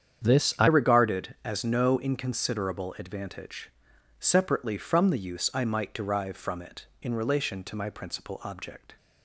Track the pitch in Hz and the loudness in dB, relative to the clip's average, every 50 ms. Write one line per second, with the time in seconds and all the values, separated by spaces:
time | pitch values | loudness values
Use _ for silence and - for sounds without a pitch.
0 | _ _ _ _ 110 107 127 147 - - - - 214 170 156 151 117 135 120 120 | _ _ _ _ 4 6 6 6 6 2 2 4 4 6 6 6 6 8 6 6
1 | 120 107 98 92 90 - - _ - 120 107 - - 117 117 120 123 127 131 127 | 6 4 2 -4 -4 -8 -18 _ -8 -6 -6 -4 -2 0 0 2 4 4 4 2
2 | 135 135 135 117 - 127 120 - - - 117 107 98 95 90 95 92 92 - - | 2 -2 -4 -2 -4 -4 -4 -2 -2 -2 -2 -2 -2 -2 -2 -4 -6 -8 -8 -10
3 | 92 90 104 98 98 95 - - - - - - - - _ _ _ _ _ _ | -10 -8 -8 -8 -8 -8 -8 -12 -12 -12 -12 -14 -14 -16 _ _ _ _ _ _
4 | _ _ _ _ - - - 185 185 - 143 - - 117 107 98 - - - 170 | _ _ _ _ -2 4 4 4 4 4 0 0 0 -4 -4 -4 -2 0 2 4
5 | 190 196 156 110 92 90 87 87 - - - 131 127 113 110 110 107 - _ - | 4 4 2 0 -2 -6 -6 -4 -4 -4 -2 -2 -2 0 0 -2 -2 -4 _ -6
6 | 104 98 101 101 98 95 92 - - - 90 87 87 - - - - _ _ _ | -2 0 0 0 -2 -4 -8 -6 -6 -6 -6 -6 -8 -12 -14 -16 -18 _ _ _
7 | - 127 120 113 113 123 143 147 139 - 101 95 92 - - 104 101 107 - - | -6 -4 -2 -2 0 0 0 0 0 -4 -6 -8 -8 -8 -6 -6 -6 -6 -6 -8
8 | 101 87 - - _ - 98 - - 101 95 92 - - - - _ - - _ | -10 -10 -10 -10 _ -10 -10 -8 -8 -8 -8 -8 -12 -14 -14 -16 _ -20 -20 _
9 | _ _ _ _ | _ _ _ _